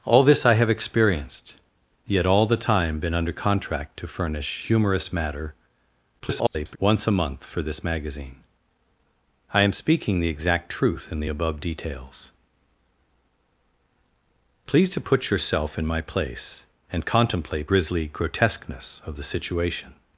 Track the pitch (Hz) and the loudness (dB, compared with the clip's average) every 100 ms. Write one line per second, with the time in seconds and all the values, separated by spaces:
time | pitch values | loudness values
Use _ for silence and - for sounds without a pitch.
0 | - 120 135 147 123 113 113 107 - 113 | 6 6 8 6 6 6 4 0 0 2
1 | 110 82 67 - - - _ _ _ _ | 4 2 -4 -12 -14 -20 _ _ _ _
2 | - 95 90 98 110 113 - 104 82 78 | 0 2 4 4 4 0 2 2 2 -2
3 | 82 85 82 80 104 98 - 73 73 - | -2 0 -2 -2 0 0 -2 -6 -6 -12
4 | 87 - 85 76 73 - - 113 104 95 | -10 -4 -4 -4 -6 -8 0 2 2 0
5 | - 87 78 71 76 - _ _ _ _ | -2 -4 -4 -6 -10 -12 _ _ _ _
6 | _ _ - - 113 - 78 - 101 107 | _ _ -6 0 0 -2 -8 0 2 2
7 | - 98 78 69 - - 76 - 87 82 | 2 2 0 -6 -8 -6 -4 -4 -4 -4
8 | 73 71 65 65 _ _ _ _ _ _ | -4 -8 -12 -16 _ _ _ _ _ _
9 | _ _ _ _ _ 104 101 - - 156 | _ _ _ _ _ 2 2 2 0 0
10 | - 92 85 76 85 85 - - 127 69 | 2 0 0 0 0 0 -2 -2 0 -2
11 | - 78 76 78 82 76 85 80 80 69 | -6 -6 -4 -2 -2 -2 -6 -6 -8 -10
12 | 64 - - _ _ _ _ _ _ _ | -12 -16 -18 _ _ _ _ _ _ _
13 | _ _ _ _ _ _ _ _ _ _ | _ _ _ _ _ _ _ _ _ _
14 | _ _ _ _ _ _ - 147 185 - | _ _ _ _ _ _ 0 2 4 0
15 | - 127 - 95 - 80 78 - 78 80 | 0 0 2 0 2 0 0 -2 -2 -2
16 | - 98 71 - - - _ _ _ 90 | -2 -4 -4 -6 -14 -18 _ _ _ -6
17 | - 117 117 92 80 78 76 95 80 87 | 0 2 2 0 -4 -6 2 2 2 -2
18 | 78 - 82 - 113 - - 67 - - | -4 -4 -6 2 0 0 -10 -12 -12 -12
19 | - 73 73 87 - 87 87 - - - | -12 -8 -6 -6 -4 -2 -2 -4 -12 -20
20 | _ | _